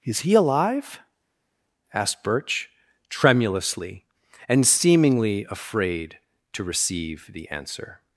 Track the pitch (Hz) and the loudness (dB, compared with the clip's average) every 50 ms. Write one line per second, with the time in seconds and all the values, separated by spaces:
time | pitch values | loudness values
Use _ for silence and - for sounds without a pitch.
0 | _ 127 107 - - 175 214 220 180 143 135 147 170 214 254 285 277 - - - | _ -6 -6 -4 0 4 4 4 4 4 2 2 0 0 -2 -6 -8 -10 -20 -20
1 | _ _ _ _ _ _ _ _ _ _ _ _ _ _ _ _ _ _ - 104 | _ _ _ _ _ _ _ _ _ _ _ _ _ _ _ _ _ _ -6 -6
2 | 104 - - _ - - 110 135 151 - - - - - _ _ _ _ _ _ | -4 -4 -6 _ -4 -2 -2 -2 -2 -4 -6 -6 -6 -10 _ _ _ _ _ _
3 | _ _ - - - 139 127 123 117 104 95 95 - - - - 87 92 95 92 | _ _ -2 4 4 6 6 6 2 0 -2 -2 -4 -4 -6 -8 -10 -12 -14 -18
4 | _ _ _ _ _ _ _ - - - 120 135 127 - - - - 175 170 165 | _ _ _ _ _ _ _ -20 -4 0 2 4 4 4 2 4 4 4 6 6
5 | 156 143 131 120 113 107 101 101 98 - 101 - - - - 110 95 90 87 82 | 6 4 4 2 0 0 -2 -4 -6 -8 -12 -12 -12 -6 -2 -2 -2 0 -2 -4
6 | 82 78 - _ _ _ _ _ _ _ - - 98 87 82 - - - 95 85 | -8 -12 -14 _ _ _ _ _ _ _ -10 -8 -6 -4 -2 -2 -4 -2 -4 -6
7 | 82 80 78 78 - - 80 80 76 - 73 73 69 - - - - - - _ | -6 -6 -8 -10 -14 -16 -16 -16 -12 -12 -12 -12 -12 -12 -14 -14 -14 -16 -18 _
8 | _ _ _ | _ _ _